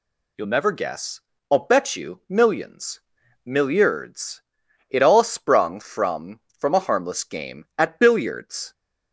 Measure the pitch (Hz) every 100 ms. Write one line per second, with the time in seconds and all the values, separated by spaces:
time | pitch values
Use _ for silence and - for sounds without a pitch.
0 | _ _ _ - 104 123 202 170 67 67
1 | - - _ _ _ 143 - 269 277 -
2 | 71 - _ 196 233 135 - 50 - -
3 | _ _ _ _ - 139 139 175 180 78
4 | 62 - - - _ _ _ _ _ 131
5 | 139 214 220 - - 120 85 98 - -
6 | 95 78 85 110 _ _ 143 185 - 101
7 | 87 90 - 82 69 65 - - 160 _
8 | 240 226 107 62 - - - _ _ _
9 | _